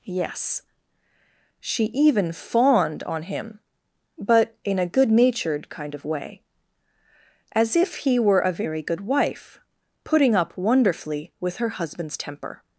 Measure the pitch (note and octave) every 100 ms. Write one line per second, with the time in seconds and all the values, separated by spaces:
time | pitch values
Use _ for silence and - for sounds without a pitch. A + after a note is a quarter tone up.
0 | - F3+ E3+ - - - _ _ _ _
1 | _ _ _ _ _ _ - - G#3+ A#3
2 | D4+ A3+ E3+ E3 - A3+ C4+ A#3 D#3 D3+
3 | - D#3+ E3+ C#3+ F2+ - _ _ _ _
4 | _ - G#3 A3+ - _ G3+ F#3+ F3+ C4
5 | B3 A3 B3+ B3 E3 D3 - - D3+ C#3+
6 | D3 D#3 - - _ _ _ _ _ _
7 | _ _ _ _ _ A3 A3+ E4 F#4 -
8 | C#4 B3 G#3+ F#3+ F#3 E3+ D#3+ D#3+ D#3 E3
9 | G3+ C#4 D3+ - - - _ _ _ _
10 | - D#4 C4+ G#3 E3+ - F#3+ C4 A3 -
11 | D#3 D3 D#3 _ F3+ F3 A3+ - E3 -
12 | D3+ - - C#3+ - - _